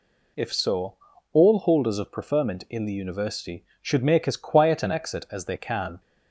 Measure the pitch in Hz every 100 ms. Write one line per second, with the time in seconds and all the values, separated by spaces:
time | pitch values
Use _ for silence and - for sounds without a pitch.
0 | _ _ _ - 120 - - 95 95 _
1 | _ _ _ 156 190 214 - 160 117 104
2 | 196 - - 147 127 92 - 117 104 98
3 | 92 92 104 - - 87 _ _ - 143
4 | 131 165 147 - - 151 160 156 101 80
5 | - 87 - 101 90 90 - 110 92 87
6 | _ _ _